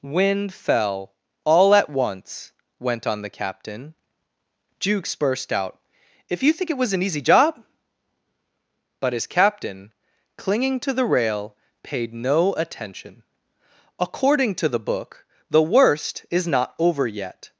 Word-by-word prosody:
"Wind 195 +7 0
fell 100 - -1 0.3
all 185 +6 +7
at 205 -7 +4
once," 125 -9 -5 0.3
went 120 -3 -3
on 105 -1 -2
the 105 - -8
Captain. 105 +11 -9 0.8
Jukes 200 -2 -1
burst 130 -3 -2
out: 95 -1 -3 0.5
"If 175 - -4
you 295 +3 +6
think 340 +1 -5
it 300 - -1
was 250 -5 0
an 185 -1 0
easy 170 -7 -2
job" 305 - +5 1.4
But 130 -2 -1
his 115 - -2
captain, 175 - 0 0.4
clinging 255 +6 -1
to 270 +2 -2
the 260 -1 0
rail, 105 - 0 0.3
paid 120 -5 -5
no 145 +11 +1
attention. 110 - -8 0.7
"According 265 +3 +1
to 160 - +1
the 120 -5 -2
book 110 - -6 0.2
the 155 - +6
worst 165 - +3
is 175 0 0
not 130 -6 0
over 165 -6 +2
yet." 100 -4 -10
155 Hz, 135 wpm, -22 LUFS, -, 1.4 s, all